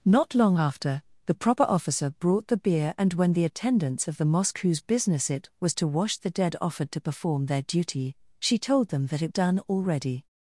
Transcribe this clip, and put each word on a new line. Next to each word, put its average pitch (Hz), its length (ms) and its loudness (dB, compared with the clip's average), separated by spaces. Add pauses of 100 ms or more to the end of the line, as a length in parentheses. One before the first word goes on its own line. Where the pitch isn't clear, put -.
Not 233 280 4
long 214 240 4
after, 147 460 -2 (240)
the 170 80 0
proper 240 280 2
officer 156 460 0
brought 180 380 0
the 240 100 0
bier, 160 400 0
and 190 160 2
when 175 200 2
the 170 120 2
attendants 165 640 -2
of 151 100 -6
the 156 80 0
mosque, 170 340 0
whose 165 220 0
business 208 480 0
it 139 200 -4 (100)
was 175 160 -2
to - 100 -2
wash 160 320 -2
the 185 140 -6
dead, 175 280 0
offered 156 340 -4
to 160 60 -4
perform 147 460 -2
their 139 160 -2
duty, 139 540 -4 (240)
she - 180 0
told 269 320 0
them 139 180 0
that 147 140 -2
it 165 100 -2
done 185 400 0
already. 156 560 -2 (180)